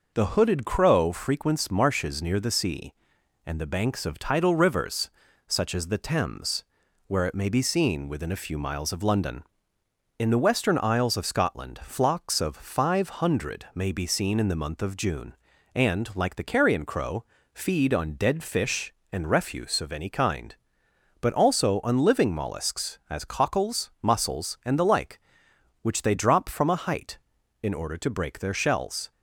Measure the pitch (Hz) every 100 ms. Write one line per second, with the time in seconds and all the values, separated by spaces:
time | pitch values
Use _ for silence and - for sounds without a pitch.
0 | _ - 107 - 226 160 - - 185 101
1 | 82 90 - 143 156 156 - 95 139 -
2 | 76 71 85 101 113 - 95 73 - _
3 | _ _ _ _ - 80 78 92 117 -
4 | 80 76 - 147 180 165 180 104 57 -
5 | - _ _ _ _ - 90 90 85 107
6 | - 160 82 50 - - _ _ _ _
7 | _ 98 90 95 98 120 127 170 147 76
8 | 69 76 82 92 - 76 71 71 76 90
9 | 104 101 80 62 - _ _ _ _ _
10 | _ _ 113 117 175 240 - 160 110 117
11 | 123 110 - - 90 - 64 60 - -
12 | 131 170 - - 78 - - - 151 190
13 | - - 170 135 73 52 - 87 95 92
14 | 87 - 98 110 104 82 76 80 101 95
15 | 104 73 60 - _ _ _ - 127 90
16 | - 95 92 - - 247 285 98 73 -
17 | 64 98 - _ _ - - 180 135 110
18 | 80 73 104 151 - 95 117 - - _
19 | _ 98 80 139 - 67 60 - 76 76
20 | 90 - 120 64 57 - _ _ _ _
21 | _ _ 120 - 233 - 110 98 117 127
22 | 165 - 131 78 65 50 - - - -
23 | _ 78 - - 139 202 208 240 - _
24 | - 214 - 73 - - 120 143 185 180
25 | - - _ _ _ _ _ _ 113 -
26 | 110 101 110 165 - - 151 175 - 160
27 | - - _ _ _ _ 107 78 80 82
28 | 139 92 76 - 95 95 151 101 65 -
29 | - _